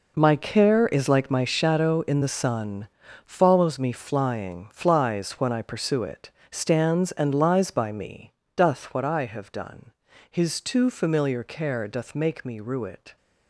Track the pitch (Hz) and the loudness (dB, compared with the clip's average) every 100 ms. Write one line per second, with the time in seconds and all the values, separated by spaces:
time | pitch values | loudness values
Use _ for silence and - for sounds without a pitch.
0 | _ - 151 147 - 214 208 220 233 139 | _ 2 4 4 2 4 6 6 2 0
1 | 135 135 - 131 127 - 160 156 160 160 | 2 2 2 -2 -2 0 2 2 2 0
2 | - 143 139 - 131 113 104 101 104 _ | 0 -2 -2 -2 -2 -2 -6 -8 -12 _
3 | - - _ - 185 185 170 139 131 117 | -20 -20 _ 4 6 6 4 0 -4 -4
4 | - 143 135 117 95 87 104 - 175 160 | -4 0 0 -2 -6 -10 -16 -2 2 2
5 | 123 104 95 - 127 117 - 117 - 135 | 2 -2 -6 -4 -2 -2 -6 -8 -4 -4
6 | 92 - - _ _ - - 160 160 170 | -4 -10 -20 _ _ -8 0 2 2 0
7 | 185 - 143 139 160 185 185 - 110 107 | -2 -2 0 2 2 2 0 -2 -4 -8
8 | 95 - - _ _ - 175 131 - 131 | -10 -14 -20 _ _ 2 2 2 -6 -6
9 | 135 160 120 107 95 107 - - - _ | -2 -4 -4 -8 -10 -12 -12 -16 -20 _
10 | _ - _ - 170 - - 254 254 - | _ -20 _ -2 -2 -2 -2 0 0 0
11 | 165 156 143 123 117 - 156 120 104 120 | 0 0 0 -2 -8 -6 -4 -4 -4 -6
12 | - 147 160 156 127 113 107 131 101 95 | -6 -4 -4 -4 -12 -10 -6 -6 -6 -10
13 | - _ _ _ | -20 _ _ _